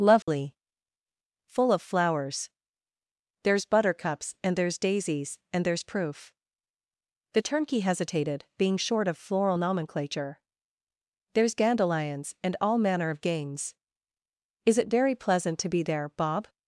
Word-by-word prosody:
'Lovely. 160 - +5 0.9
Full 250 -2 +2
of 195 - +5
flowers. 165 -7 0 0.9
There's 200 -1 +3
buttercups, 180 -8 +1
and 185 -1 +1
there's 175 -2 0
daisies, 170 -8 -1 0.2
and 180 -1 +1
there's' 170 -2 0
proof 170 -9 -6 1.0
the 220 - +5
turnkey 290 -3 0
hesitated, 160 -6 -1
being 190 -1 +2
short 215 +2 +1
of 175 - 0
floral 190 0 0
nomenclature 155 -5 -3 0.9
'there's 225 0 +4
dandelions, 170 -11 +1
and 185 +1 -1
all 215 +4 +3
manner 180 -6 +2
of 150 -1 -7
games.' 145 -5 -3 0.9
'Is 225 +1 +6
it 240 - +3
very 255 +2 +3
pleasant 180 -6 0
to 185 - -1
be 175 -1 +1
there, 150 -2 -2
Bob? 160 +7 -2
180 Hz, 125 wpm, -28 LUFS, 155-205 Hz, 1.0 s, Is